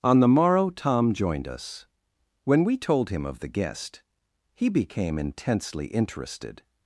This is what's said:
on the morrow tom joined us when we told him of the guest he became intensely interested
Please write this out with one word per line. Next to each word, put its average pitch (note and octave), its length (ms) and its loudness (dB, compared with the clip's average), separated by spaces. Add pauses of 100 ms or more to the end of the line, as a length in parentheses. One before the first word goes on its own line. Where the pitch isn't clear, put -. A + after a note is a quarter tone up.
on B2+ 160 6
the B2 80 8
morrow F3 420 4
tom A#2+ 440 0
joined D#2+ 340 -2
us - 380 -14 (580)
when C#3+ 200 4
we A#3+ 120 0
told C#3 340 0
him D#2 160 -4
of C#2 140 -8
the D2+ 80 -10
guest - 540 -8 (540)
he A#3+ 120 -2
became G2 520 -2
intensely D2+ 680 -4
interested - 760 -6 (220)